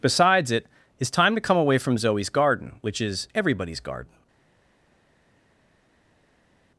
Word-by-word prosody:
Besides 175 +4 +4
it 115 -1 -1 0.3
is 130 -2 -3
time 175 +7 +4
to 220 - -2
come 190 -3 +2
away 140 -5 +3
from 130 -2 -1
Zoe's 105 -4 -1
garden, 140 -4 0
which 105 -4 -6
is 100 -5 -4
everybody's 120 - -2
garden. 60 -3 -13
130 Hz, 125 wpm, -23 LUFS, 105-165 Hz, 0.3 s, Besides